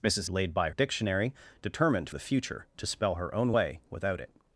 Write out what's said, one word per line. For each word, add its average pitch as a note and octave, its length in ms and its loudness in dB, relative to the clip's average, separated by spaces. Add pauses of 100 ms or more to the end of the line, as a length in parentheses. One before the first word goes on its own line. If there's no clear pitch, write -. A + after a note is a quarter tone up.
Missus G2 280 0
Laid F#2 240 0
by E2+ 180 2
dictionary, A2 640 0 (280)
determined A#2 500 2
the - 80 -8
future - 480 -2 (100)
to - 80 -6
spell G2 300 0
her F2 180 -4
own A#2 200 2
way E2+ 300 2 (100)
without F#2+ 300 -2
it. - 160 -14 (180)